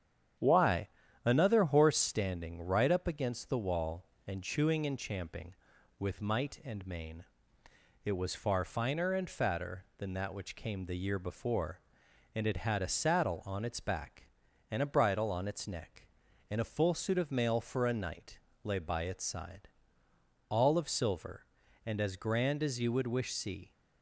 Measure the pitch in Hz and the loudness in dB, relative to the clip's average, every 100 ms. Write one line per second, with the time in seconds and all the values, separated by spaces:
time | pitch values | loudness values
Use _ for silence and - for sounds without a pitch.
0 | _ _ _ _ 123 180 147 85 - _ | _ _ _ _ 6 6 6 2 -2 _
1 | _ _ 120 127 190 226 165 143 156 - | _ _ 4 6 6 6 6 8 6 6
2 | - - 95 87 85 85 87 95 135 180 | 0 0 0 -2 -6 -6 2 4 4 2
3 | - 147 127 120 - 127 95 87 80 82 | 0 -2 -2 -4 -2 -2 2 0 0 -4
4 | - _ - 95 92 - 151 160 147 135 | -12 _ -10 -8 -4 0 0 0 -2 -4
5 | - 98 82 85 85 - _ _ _ _ | -4 -6 -6 -10 -12 -18 _ _ _ _
6 | 98 - 104 110 139 - 139 104 95 85 | -4 -2 -2 -2 -2 -8 -10 -8 -6 -8
7 | 80 80 - _ _ _ - - _ _ | -8 -12 -16 _ _ _ -20 -20 _ _
8 | 104 92 92 - 107 95 90 - 120 151 | -4 -2 -2 -2 0 0 0 -2 -2 -2
9 | 180 190 180 - 110 85 87 90 - - | -2 -2 -4 -2 0 0 -4 -10 -14 -10
10 | 98 92 95 98 - - 113 98 90 90 | -6 -4 -4 -6 -10 -8 -6 -6 -4 -4
11 | 98 98 92 - 120 110 80 85 _ _ | -2 -2 -4 -6 -2 -2 -2 -8 _ _
12 | _ _ _ 110 110 - 117 104 92 - | _ _ _ -2 -2 0 0 0 -2 0
13 | 156 180 123 85 98 98 117 - - 85 | 2 2 2 -2 -6 -4 -4 -6 -4 -4
14 | - - - _ _ _ _ 110 143 147 | -6 -18 -20 _ _ _ _ -4 0 4
15 | 110 98 110 90 98 - - 85 76 - | 4 2 0 -2 -4 -6 -8 -8 -10 -20
16 | - _ _ _ _ 110 113 - 170 165 | -20 _ _ _ _ -4 -4 0 0 2
17 | - 185 151 131 117 113 - 131 123 117 | -2 -2 0 0 2 2 0 0 0 0
18 | 87 82 - - _ _ 104 98 80 82 | -4 -6 -14 -20 _ _ -2 -2 0 -2
19 | 87 92 - 85 85 98 - _ _ _ | -2 -4 -6 -8 -10 -14 -20 _ _ _
20 | _ _ _ _ _ 107 135 165 147 - | _ _ _ _ _ 4 4 4 0 0
21 | 117 90 - - _ _ _ _ 113 107 | 0 0 -6 -14 _ _ _ _ -4 0
22 | 104 90 110 113 131 147 151 123 120 123 | -2 -2 0 2 2 2 -2 0 0 2
23 | 120 123 127 - 104 90 90 _ _ _ | 0 -2 -2 -6 -6 -8 -10 _ _ _